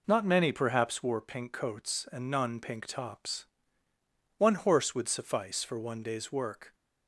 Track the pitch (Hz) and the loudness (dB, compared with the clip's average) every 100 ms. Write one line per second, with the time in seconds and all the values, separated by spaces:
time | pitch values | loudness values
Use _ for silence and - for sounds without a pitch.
0 | - 220 202 180 165 - 127 123 117 - | 4 2 6 4 4 2 2 4 2 0
1 | 127 113 - 127 120 - 131 107 - - | -2 -2 -4 -10 -10 -6 -6 -6 -8 -8
2 | - 135 127 139 120 117 - 113 - - | -8 -8 -2 0 0 -4 -8 -10 -8 -8
3 | 120 101 - - - _ _ _ _ _ | -10 -10 -10 -10 -12 _ _ _ _ _
4 | _ _ _ _ 214 190 208 151 - 127 | _ _ _ _ 4 4 4 4 4 -4
5 | 113 - - 120 95 - - 117 113 113 | -2 -4 -2 -4 -2 -8 -6 -6 -6 -8
6 | 110 113 - 139 117 101 - _ _ _ | -6 -6 -4 -4 -4 -8 -18 _ _ _